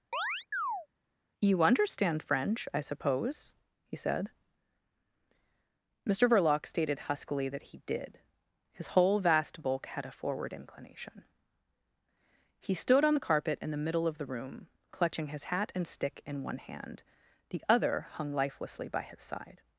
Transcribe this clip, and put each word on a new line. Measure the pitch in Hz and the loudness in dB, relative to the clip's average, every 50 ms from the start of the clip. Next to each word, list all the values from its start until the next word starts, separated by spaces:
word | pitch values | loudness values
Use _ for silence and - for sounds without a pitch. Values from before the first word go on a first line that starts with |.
| _ _ - 605 784 1017 - - - _ - 1077 1077 1047 880 740 622 _ _ _ _ _ _ _ _ _ _ _ | _ _ -6 -4 -4 -4 -4 -6 -8 _ -4 -2 -2 -2 -4 -6 -8 _ _ _ _ _ _ _ _ _ _ _
"You | 208 202 196 175 | 2 2 4 4
understand | 160 165 240 165 415 - - - 208 175 156 156 | 6 4 6 4 2 0 0 0 0 0 0 -2
French, | - - 143 135 135 185 220 - - - | 0 0 0 0 2 0 -2 -2 -4 -4
I | - 147 | -4 -4
suppose?" | 139 - 143 - - 147 131 131 185 254 302 - - - _ _ _ _ _ _ _ | -2 -4 -8 -2 0 0 2 2 0 -2 -4 -6 -12 -18 _ _ _ _ _ _ _
he | _ - | _ -12
said. | - - 147 139 - 196 - _ _ _ _ _ _ _ _ _ _ _ _ _ _ _ _ _ _ _ _ _ _ _ _ _ _ _ _ _ _ _ _ _ _ _ | -6 -2 -2 -2 0 -2 -6 _ _ _ _ _ _ _ _ _ _ _ _ _ _ _ _ _ _ _ _ _ _ _ _ _ _ _ _ _ _ _ _ _ _ _
Mister | - 196 - 247 233 | 0 4 4 6 6
Verloc | 233 202 170 156 147 151 - | 6 6 6 6 4 2 0
stated | - - 165 160 151 147 - | -4 0 0 2 2 0 -2
huskily | - - 147 - - - 147 139 135 135 | -2 -4 -4 -4 -2 -4 -2 -2 0 -2
that | 135 139 - - - | -4 -6 -10 -12 -18
he | 135 _ | -14 _
did. | - 135 - - - - - _ _ _ _ _ _ _ _ _ _ | -4 -4 -4 -4 -8 -14 -20 _ _ _ _ _ _ _ _ _ _
His | _ - 175 - | _ -12 -12 2
whole | - 185 180 190 202 208 | 4 6 6 6 4 4
vast | 180 175 160 156 156 - - - | 4 6 4 4 2 0 -12 -4
bulk | 147 131 131 135 - | -2 -2 -2 -2 -4
had | - - - - | -6 -6 -6 -6
a | 131 | -8
forward | - - - 147 135 - - - - | -10 -6 -4 -4 -2 -2 -4 -6 -8
inclination. | - - - - - - - - - - - _ 196 - _ _ _ _ _ _ _ _ _ _ _ _ _ _ _ _ _ _ _ _ _ _ _ _ _ _ _ | -10 -12 -14 -16 -16 -16 -16 -14 -14 -14 -14 _ -18 -20 _ _ _ _ _ _ _ _ _ _ _ _ _ _ _ _ _ _ _ _ _ _ _ _ _ _ _
He | - - 185 | -2 -2 -2
stood | - - - 254 277 294 | -2 4 6 6 6 6
on | 302 | 6
the | 302 285 | 4 2
carpet | - - 160 151 - 160 147 - | 2 2 2 2 2 0 -2 -2
in | - 156 | -2 -4
the | 151 | -2
middle | 147 151 160 165 165 165 | -2 -2 0 0 2 2
of | 165 151 147 | 0 0 -2
the | 143 | -6
room, | - 131 117 131 131 151 - 165 - _ _ _ _ | -4 -4 -6 -6 -8 -10 -14 -16 -18 _ _ _ _
clutching | - - 185 170 - - 156 143 | 0 0 0 0 2 -2 -4 -4
his | 151 143 - | -4 -8 -6
hat | - 180 185 208 - - | -4 -2 -2 -2 -2 -2
and | 185 175 | -4 -4
stick | - - - 139 139 _ - _ | -4 -4 -4 -4 -4 _ -8 _
in | 156 143 139 | -8 -6 -6
one | 131 131 131 127 | -4 -6 -6 -8
hand; | - - 73 71 - - - - _ _ _ _ _ _ _ _ _ _ | -8 -12 -12 -12 -10 -12 -12 -16 _ _ _ _ _ _ _ _ _ _
the | - 165 - - | -8 -6 2 2
other | 226 240 170 127 95 110 | 4 4 4 0 0 -2
hung | 165 - - - 151 147 143 | -4 -8 -8 -6 -4 -2 0
lifelessly | 143 139 139 - - - - - - - - | 0 -2 -2 -2 -6 -8 -8 -6 -8 -8 -4
by | - - | -4 -6
his | - - - - | -6 -6 -16 -18
side. | - - - - - - - - _ _ _ | -12 -10 -10 -10 -10 -14 -18 -20 _ _ _